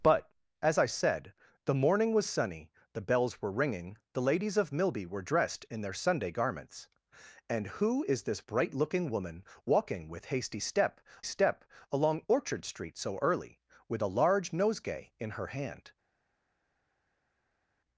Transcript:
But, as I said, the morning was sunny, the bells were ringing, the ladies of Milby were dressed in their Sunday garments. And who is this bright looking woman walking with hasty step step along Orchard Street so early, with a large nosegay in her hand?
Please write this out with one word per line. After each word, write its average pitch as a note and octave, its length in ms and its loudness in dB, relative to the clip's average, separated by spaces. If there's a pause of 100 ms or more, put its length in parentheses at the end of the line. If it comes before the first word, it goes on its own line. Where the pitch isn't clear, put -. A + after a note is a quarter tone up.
But, D#3+ 280 4 (320)
as D#3 160 4
I C#3+ 80 4
said, B2+ 440 -2 (360)
the C#3 80 2
morning F#3+ 360 4
was G#3 160 2
sunny, F2 440 -4 (220)
the G#2 120 -8
bells B2 340 2
were G#2 120 -2
ringing, G#2 480 -2 (160)
the C3 60 0
ladies F3 360 2
of G3 140 2
Milby C3+ 340 -2
were F#2+ 160 -6
dressed C#3+ 440 0
in A2+ 160 -8
their G2 120 -6
Sunday A2 380 0
garments. A#2+ 580 -4 (580)
And G#2+ 200 0
who A#3+ 380 0
is C3+ 180 0
this A2 180 -2
bright C3 320 0
looking D3+ 380 0
woman F#2 340 -4 (180)
walking A#2 440 0
with E2+ 260 -8
hasty B2 260 -4
step - 420 -2 (200)
step - 440 0 (260)
along D#3 360 2
Orchard G#3+ 380 0
Street - 320 -8
so G2 240 -4
early, A#2 400 -2 (260)
with A2+ 140 -2
a G2 160 0
large F3 360 2
nosegay E3+ 680 -2
in G#2+ 180 -6
her G2+ 160 -6
hand? A#2 380 -8 (2000)